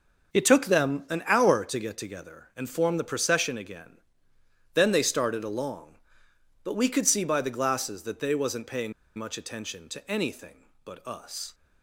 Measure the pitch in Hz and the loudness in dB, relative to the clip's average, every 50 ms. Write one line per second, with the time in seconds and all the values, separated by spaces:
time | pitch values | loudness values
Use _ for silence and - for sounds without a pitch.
0 | _ _ _ _ _ _ - 208 190 - 254 277 269 185 185 160 139 135 139 143 | _ _ _ _ _ _ 0 2 8 8 6 6 8 4 4 4 4 2 -2 -4
1 | - - 165 165 - - 196 240 247 202 139 110 95 - - 123 107 110 101 - | -4 -6 -6 -4 2 2 4 6 8 6 6 4 2 -4 -6 -4 -4 -6 -8 -8
2 | 113 95 98 90 - 82 80 80 - _ _ 127 131 127 - 165 165 170 170 165 | -10 -10 -10 -12 -12 -16 -18 -20 -20 _ _ -10 -10 -6 0 0 0 2 2 -2
3 | - - 139 120 - - 170 160 - - 127 110 98 98 95 82 80 - - _ | -4 -4 -4 -2 2 2 2 2 2 -2 -4 -8 -10 -12 -14 -16 -18 -20 -20 _
4 | _ _ _ _ _ _ _ _ _ _ _ _ _ _ _ 160 185 214 196 156 | _ _ _ _ _ _ _ _ _ _ _ _ _ _ _ 4 4 4 4 2
5 | 127 - - 147 123 117 113 110 107 107 104 120 139 139 110 85 76 78 - _ | 2 2 0 0 0 0 -2 -2 -4 -4 -4 -4 -4 -6 -6 -10 -14 -20 -20 _
6 | _ _ _ - - _ _ _ _ _ _ _ _ 190 - 196 247 254 254 277 | _ _ _ -20 -20 _ _ _ _ _ _ _ _ -6 0 0 0 2 2 2
7 | 208 - - 208 180 156 156 147 127 131 120 117 135 131 131 127 - - 104 92 | 2 2 2 2 0 0 0 0 0 -2 -2 0 0 0 0 0 -2 -6 -8 -10
8 | - 113 107 - 143 139 147 143 139 123 117 117 113 - 135 127 117 107 - _ | -10 -10 -8 -6 -2 -2 0 0 0 -2 -2 -6 -8 -6 -6 -6 -6 -6 -8 _
9 | _ _ _ 110 110 107 - 110 - - 123 110 107 - - 92 82 80 - 139 | _ _ _ -12 -10 -8 -10 -10 -10 -10 -10 -10 -10 -10 -12 -14 -14 -14 -14 -14
10 | - - 202 220 180 120 - - - 76 - - _ _ _ _ _ - 92 - | -8 -6 -2 -2 -2 -2 -4 -10 -18 -20 -20 -20 _ _ _ _ _ -16 -16 -14
11 | _ 127 110 - - - - - - - - _ _ _ _ _ | _ -12 -12 -12 -12 -14 -12 -12 -12 -12 -14 _ _ _ _ _